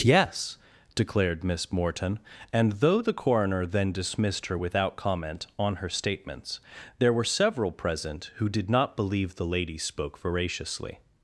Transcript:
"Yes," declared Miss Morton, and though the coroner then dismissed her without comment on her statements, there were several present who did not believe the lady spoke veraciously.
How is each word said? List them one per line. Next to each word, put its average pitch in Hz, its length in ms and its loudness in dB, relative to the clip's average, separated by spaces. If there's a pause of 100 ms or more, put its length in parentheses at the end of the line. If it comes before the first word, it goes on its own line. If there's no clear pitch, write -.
"Yes," - 540 4 (380)
declared 92 480 2
Miss 90 280 -2
Morton, 92 460 0 (340)
and 113 200 4
though 156 320 2
the 226 100 0
coroner 95 540 2
then 98 240 2
dismissed 95 560 -2
her 90 100 -2
without 90 400 0
comment 80 500 -4 (120)
on 101 260 -2
her 87 60 -6
statements, - 720 -6 (380)
there 120 120 6
were 117 140 2
several 131 460 0
present 78 640 -4
who 110 120 0
did 104 220 -2
not 127 260 2
believe 98 400 0
the 92 80 -4
lady 85 340 -2
spoke - 400 -6
veraciously. - 840 -4 (240)